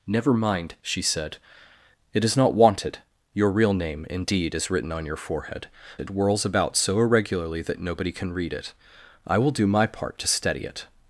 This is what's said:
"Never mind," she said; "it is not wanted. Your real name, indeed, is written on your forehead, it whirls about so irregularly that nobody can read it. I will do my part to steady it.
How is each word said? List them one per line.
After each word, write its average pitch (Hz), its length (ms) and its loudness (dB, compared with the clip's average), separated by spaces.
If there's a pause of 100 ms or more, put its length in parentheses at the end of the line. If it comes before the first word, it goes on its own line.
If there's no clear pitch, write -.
"Never 117 260 2
mind," 104 480 0
she - 200 -6
said; 78 360 -4 (760)
"it 110 120 2
is 110 100 0
not 131 180 4
wanted. 104 460 4 (340)
Your 101 180 2
real 104 220 4
name, 82 360 -4
indeed, 90 460 -2
is 80 140 -6
written 82 220 -2
on 80 140 -4
your 76 100 -4
forehead, - 520 -8 (320)
it - 100 -8
whirls 101 340 2
about 95 320 0
so 98 240 2
irregularly 98 640 2
that - 180 -6
nobody 87 320 -4
can 90 220 -6
read 87 180 -4
it. - 220 -10 (520)
I 95 120 0
will 135 140 2
do 113 160 2
my 104 200 4
part - 320 -10
to - 80 -6
steady - 380 -2
it. - 220 -14 (220)